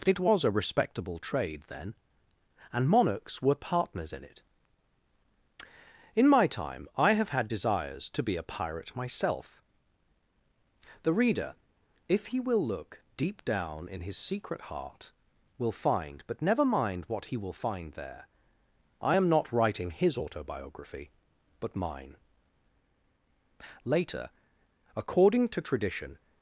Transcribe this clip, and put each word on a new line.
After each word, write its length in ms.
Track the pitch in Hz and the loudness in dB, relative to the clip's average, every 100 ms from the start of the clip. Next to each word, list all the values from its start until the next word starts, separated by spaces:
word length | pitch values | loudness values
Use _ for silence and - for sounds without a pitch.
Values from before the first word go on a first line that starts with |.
It 140 | 190 185 | 4 4
was 240 | 185 202 | 4 4
a 80 | 135 | 4
respectable 680 | 101 - - - - 95 85 | 2 0 0 0 -4 -8 -8
trade, 440 | - 143 90 76 - | -2 -2 -2 -6 -12
then, 260 | 135 107 - _ _ _ _ _ _ - | -12 -10 -14 _ _ _ _ _ _ -6
and 160 | 120 131 | 0 4
monarchs 520 | 226 180 98 - - | 6 4 0 -6 0
were 140 | 131 | 0
partners 580 | 143 - 175 - 95 78 | 0 0 -2 -2 -6 -8
in 100 | 67 | -10
it. 180 | 69 - _ _ _ _ _ _ _ _ _ _ _ - - - - - - | -14 -20 _ _ _ _ _ _ _ _ _ _ _ -16 -16 -16 -20 -20 -4
In 120 | - 277 | 4 6
my 200 | 269 175 | 8 6
time 400 | - 73 65 73 - | 0 -6 -8 -8 2
I 160 | 160 | 4
have 160 | 214 220 | 4 0
had 200 | 135 110 | -2 -2
desires 640 | 110 117 98 71 67 - | -2 0 0 -2 -8 -6
to 120 | - | -4
be 140 | 110 85 | -2 -2
a 60 | |
pirate 520 | - - 82 80 - | -4 -6 -4 -6 -8
myself. 680 | 123 127 - 185 78 - - _ _ _ _ _ _ _ _ _ _ _ _ - - | -8 -6 -2 -2 -2 -8 -20 _ _ _ _ _ _ _ _ _ _ _ _ -20 -4
The 100 | 160 | 0
reader 420 | 175 247 131 71 - _ _ _ _ - | 4 4 2 -2 -10 _ _ _ _ 0
if 200 | 202 - | 0 0
he 120 | 254 | -4
will 260 | 254 226 | 0 0
look 380 | 131 90 76 - _ - | 0 -4 -6 -20 _ -4
deep 280 | - 208 | -4 -4
down 420 | - 104 85 78 85 | -2 -2 -2 -6 -8
in 140 | 92 | -8
his 160 | 87 - | -8 -6
secret 460 | - 202 - - | -4 -6 -6 -10
heart, 480 | - 73 67 - - _ _ _ _ - | -8 -8 -10 -14 -20 _ _ _ _ -4
will 140 | 117 | -4
find 500 | - 147 107 76 71 - | 0 0 0 -2 -12 -10
but 140 | - | -2
never 240 | 160 226 | 2 4
mind 400 | 277 202 110 90 87 | 4 2 0 -2 -4
what 200 | 110 - | -6 -4
he 100 | 123 | -6
will 160 | 98 | -6
find 400 | - 120 95 80 | -4 -4 -4 -8
there; 340 | 76 67 65 - _ _ _ _ _ _ _ | -10 -12 -12 -20 _ _ _ _ _ _ _
I 160 | - 180 | 0 2
am 120 | 185 | 4
not 240 | 156 - | 4 2
writing 380 | 120 110 - 90 | 2 2 2 -6
his 260 | - 180 143 | 0 0 2
Autobiography, 960 | 73 82 71 69 67 - - 71 71 _ _ _ _ _ | -6 -8 -10 -10 -10 -14 -12 -12 -14 _ _ _ _ _
but 160 | 113 98 | -6 -4
mine. 400 | 85 69 67 - _ _ _ _ _ _ _ _ _ _ _ _ _ _ - - | -4 -6 -14 -20 _ _ _ _ _ _ _ _ _ _ _ _ _ _ -20 -10
Later, 480 | 117 156 180 - - _ _ _ _ _ _ - | 0 0 0 -6 -10 _ _ _ _ _ _ -8
according 540 | - - 196 240 240 | 0 6 6 6 2
to 120 | - | -2
tradition 580 | - 123 98 - 69 67 _ _ | -2 0 0 -4 -10 -16 _ _